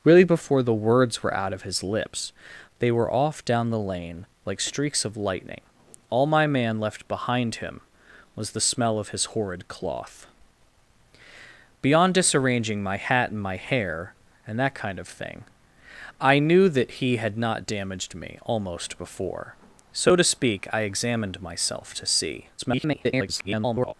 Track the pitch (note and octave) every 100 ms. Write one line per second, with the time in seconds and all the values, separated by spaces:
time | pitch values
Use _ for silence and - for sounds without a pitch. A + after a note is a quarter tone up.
0 | D3+ F3+ F3+ E3+ - C3+ A#2+ A2 A2 B2
1 | B2 - - - F#2+ F#2+ G2+ F2+ F#2 G#2+
2 | - - - _ - - - _ A#2+ A#2
3 | A2+ A#2+ D3+ D3 - A#2+ A#2 A2+ G2 F2+
4 | E2+ E2+ F#2+ _ - G2 - - D3 -
5 | A2 G#2+ G2+ F#2 - - _ _ _ -
6 | _ A#2+ D3 D#3 D3+ C#3 A2+ A2 G#2+ -
7 | - G2+ - B2 A#2 - E2 - _ _
8 | - - _ - G#2+ A2 - - A#2 G#2+
9 | G2+ G2+ - A2+ G2+ F2+ - - F2+ B1
10 | A1 - - _ - _ _ _ _ _
11 | _ - - - - - - _ C3+ D#3+
12 | F#3 F#3 F3 D3 C3 B2 A2 G#2 G2 G2
13 | - B2+ A#2+ G#2+ G2 F#2 - C3+ F#2+ D#2+
14 | F2+ _ _ _ - A2 C3+ - G#2+ F#2
15 | F#2 - G1+ G1+ - _ _ _ - -
16 | - - C3 C#3+ D3+ F3+ F#3+ C3+ A2+ -
17 | C3 A#2+ A2 G#2 A2+ A2 - G#2 G2 F#2+
18 | - - - - - A2+ F#2+ E2+ - -
19 | F2 - F#2+ - - - - - _ -
20 | - F3+ E3+ - B2+ G2 - A2 G#2+ G2
21 | A#2+ A#2 G2+ F2+ F2 E2+ - - - -
22 | - - E2 - - - - B2+ D#3 -
23 | D3 C3 A#2 - - G#2+ B2 A#2 B2+